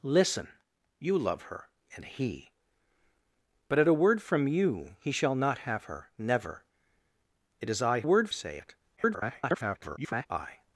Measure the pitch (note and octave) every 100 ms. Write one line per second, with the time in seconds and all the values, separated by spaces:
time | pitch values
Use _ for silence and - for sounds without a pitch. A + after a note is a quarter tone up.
0 | C#3 D#3+ F#3 - D2 - _ _ _ _
1 | D#3 F#3+ G2+ E2+ - - - _ _ -
2 | - - B2+ C#2 - _ _ _ _ _
3 | _ _ _ _ _ _ _ C#3+ D3+ D3+
4 | F#3+ A3 - D#3 C#3 E3 G3 G2 C#2+ -
5 | D3 C3+ C#3+ C3 C3+ B2+ - A2 - D2+
6 | - - A2 B2 E2 D#2 _ _ _ _
7 | _ _ _ _ _ _ G2 A2 A#2+ B2
8 | D3+ G3+ A3 - E2 D2 - - _ _
9 | - F2+ A2 - C3+ - G#2+ F#2+ - D2
10 | - A#2 - E2 - - _